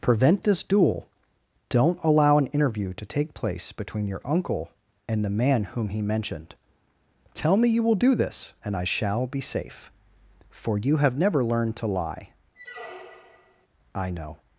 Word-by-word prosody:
"Prevent 130 - +4
this 205 -4 +3
duel; 195 -1 +2 0.6
don't 170 +9 +2
allow 150 -2 +6
an 140 - +1
interview 115 -11 -1
to 105 - -10
take 145 +8 -3
place - - -4
between 105 -1 -6
your 95 -1 -6
uncle 140 - -2 0.4
and 110 -2 -1
the 105 - -2
man 115 +2 +2
whom 110 0 -4
he 105 +2 -4
mentioned. 105 -8 -4 0.8
Tell 180 +6 +3
me 240 +1 +4
you 230 0 +2
will 225 -1 +4
do 250 +6 +4
this, - - -2
and 100 -3 -3
I 90 - -4
shall 110 +5 0
be 135 +1 -5
safe; - - -5 0.6
for 110 -2 -4
you 140 +9 +1
have 140 -2 +2
never 160 -7 +2
learned 115 -1 -1
to 115 - -4
lie; 95 -3 -4 1.6
I 95 -2 -4
know." 80 -3 -10
120 Hz, 160 wpm, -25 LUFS, 105-150 Hz, 1.6 s, allow